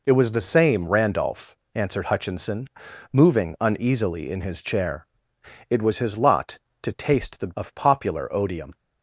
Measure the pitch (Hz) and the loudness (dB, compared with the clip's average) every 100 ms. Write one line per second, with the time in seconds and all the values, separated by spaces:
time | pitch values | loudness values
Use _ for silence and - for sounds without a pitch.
0 | - 131 117 113 - 165 165 107 85 104 | 4 4 4 0 2 4 4 2 2 2
1 | 107 87 67 57 - _ _ 117 98 101 | 2 0 -4 -6 -16 _ _ -6 -4 -4
2 | - 101 - 90 - 104 131 - - - | -2 -2 -2 -6 -6 -6 -10 -16 -20 -20
3 | - 131 170 120 85 78 110 107 120 127 | -2 6 6 6 0 0 0 0 0 0
4 | 101 85 69 95 95 85 - 107 90 71 | -2 -2 -6 -6 -6 -8 -4 -2 -2 -6
5 | _ _ _ _ - - - 120 110 104 | _ _ _ _ -20 -20 -2 0 2 0
6 | 117 101 135 78 - - _ _ - - | -4 0 2 2 -2 -16 _ _ -8 -6
7 | - 135 - - 98 - - - 139 139 | 0 0 0 -8 -10 -8 -12 -2 0 2
8 | 98 78 62 98 101 85 73 - _ _ | -2 -4 -4 -2 -2 -6 -12 -18 _ _